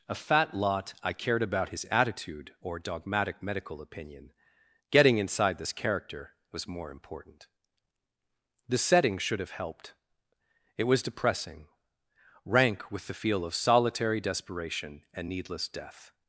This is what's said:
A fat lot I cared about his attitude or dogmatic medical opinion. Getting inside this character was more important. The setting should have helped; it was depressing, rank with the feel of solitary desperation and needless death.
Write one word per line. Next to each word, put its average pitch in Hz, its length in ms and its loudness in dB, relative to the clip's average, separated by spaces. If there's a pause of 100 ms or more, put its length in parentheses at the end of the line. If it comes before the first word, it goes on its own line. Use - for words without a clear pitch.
A 104 80 -4
fat 156 380 2
lot 98 400 0 (100)
I 92 100 -2
cared 117 300 0
about 95 260 0
his - 160 -8
attitude 95 760 0
or 87 180 -6
dogmatic 98 640 -2
medical 95 380 -6
opinion. 73 520 -14 (580)
Getting 139 260 8
inside 98 400 2
this 80 160 -8
character 82 640 -6 (160)
was - 160 -10
more 85 240 -8
important. 73 560 -16 (1200)
The 123 100 0
setting 139 400 4
should 101 220 -2
have 90 120 -8
helped; - 420 -10 (840)
it 113 80 0
was 123 180 4
depressing, 87 640 -2 (800)
rank 113 460 4
with 101 160 -8
the 101 60 -8
feel 101 320 0
of 85 100 -6
solitary 117 640 4
desperation 85 920 -6
and 87 180 -6
needless 90 420 -6
death. - 420 -14 (180)